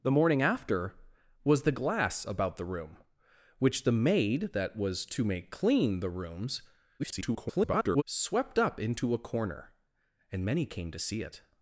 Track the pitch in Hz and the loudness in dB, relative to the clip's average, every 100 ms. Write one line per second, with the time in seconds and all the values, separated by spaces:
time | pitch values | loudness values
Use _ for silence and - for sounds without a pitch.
0 | 131 139 165 139 143 247 - 92 90 - | 4 4 6 6 4 2 -2 -2 -2 -10
1 | - _ _ _ 143 147 156 131 135 220 | -20 _ _ _ 2 4 4 0 -2 0
2 | 117 - - 98 95 - 87 90 78 - | 0 -2 -6 -2 -2 -2 -6 -6 -8 -16
3 | _ _ _ _ _ _ 135 - - 117 | _ _ _ _ _ _ 2 2 2 4
4 | 127 202 104 135 196 101 95 110 98 92 | 4 4 2 0 -2 -4 -4 -2 -2 -2
5 | - - 110 90 - - 202 269 131 92 | -4 -2 -2 -2 -6 -2 2 2 2 0
6 | 92 90 87 85 120 - - _ _ _ | -4 -6 -8 -8 -6 -6 -10 _ _ _
7 | - - - - - 175 208 - - 90 | -8 -4 -4 -4 -2 -2 2 2 4 2
8 | - - - 214 269 - 220 - 110 117 | 2 -2 0 0 0 2 0 0 -4 0
9 | 120 117 - 117 107 73 - _ _ _ | 0 0 -2 -4 -4 -6 -14 _ _ _
10 | _ _ _ 95 95 156 135 - 85 - | _ _ _ -4 -2 -2 -4 -6 -8 -6
11 | - 107 76 - _ _ | -6 -4 -8 -14 _ _